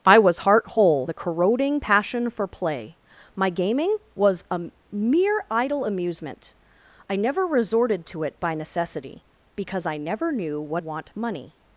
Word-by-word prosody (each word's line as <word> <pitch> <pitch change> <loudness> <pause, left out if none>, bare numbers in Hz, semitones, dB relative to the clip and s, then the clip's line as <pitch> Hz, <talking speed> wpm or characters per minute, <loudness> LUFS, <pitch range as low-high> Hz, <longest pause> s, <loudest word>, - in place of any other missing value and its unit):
I 190 +3 +11
was 180 -6 +6
heart 205 +3 +5
whole 165 - +4
the 165 - -4
corroding 225 - +1
passion 235 +1 +2
for 200 -4 -4
play. 155 -5 -6 0.4
My 190 0 +2
gaming 235 - 0 0.2
was 195 -2 +3
a 180 -1 -2 0.3
mere 350 - +2
idle 265 +5 0
amusement. 175 -7 -5 0.5
I 195 - -2
never 270 - 0
resorted 230 - +1
to 160 -3 -6
it 145 - -7
by 170 -2 -1
necessity, 155 -2 -3 0.3
because 190 -3 -5
I 155 -1 -2
never 305 - -3
knew 155 - -4
what 160 +4 -5
want 160 -2 -7
money. 230 +2 -7
195 Hz, 155 wpm, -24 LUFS, 165-235 Hz, 0.5 s, I